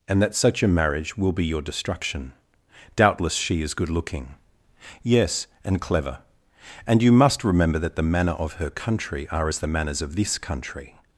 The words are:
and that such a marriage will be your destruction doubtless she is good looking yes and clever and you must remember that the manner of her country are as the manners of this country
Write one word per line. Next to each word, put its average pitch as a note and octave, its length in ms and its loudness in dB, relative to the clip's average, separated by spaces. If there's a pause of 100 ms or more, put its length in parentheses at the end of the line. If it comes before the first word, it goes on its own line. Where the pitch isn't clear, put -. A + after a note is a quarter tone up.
and G2 140 2
that G#2 140 0
such - 280 2
a A2+ 40 4
marriage D#2+ 500 0
will F#2+ 140 0
be F2 140 -2
your D#2 160 -4
destruction D2 720 -8 (640)
doubtless F2+ 380 4
she - 280 -2
is D2+ 120 -6
good F2 160 -4
looking D2 460 -6 (680)
yes A#2+ 440 2 (160)
and F#2 160 0
clever C#2 400 -2 (680)
and A2+ 140 4
you A#2+ 100 8
must C3 320 6
remember F2 360 4
that D#2+ 160 -4
the D#2+ 80 -2
manner F2 300 0
of D#2 200 -6
her D#2 160 -6
country E2+ 600 -6
are D#2+ 200 -2
as D#2 120 -4
the D#2 80 -6
manners D#2 360 -4
of D2+ 120 -8
this G2+ 240 -2
country - 600 -10 (180)